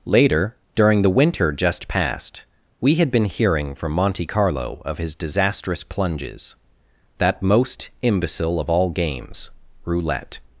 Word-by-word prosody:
Later, 90 +10 +3 0.2
during 105 -1 +5
the 100 - +5
winter 115 - +3
just 70 - 0
past, - - -2 0.3
we 140 +6 +4
had 165 -5 +2
been 115 -3 +3
hearing 75 -6 0
from 80 -2 -5
Monte 95 0 0
Carlo 80 - -1
of - - -6
his 80 -2 -4
disastrous 80 -2 0
plunges 85 -7 -3 0.6
that - - +1
most 105 +7 +2
imbecile 85 -7 +1
of - - -4
all 90 +2 +2
games, 80 -7 -3 0.3
roulette. 85 -1 -3
90 Hz, 135 wpm, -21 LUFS, 80-105 Hz, 0.6 s, during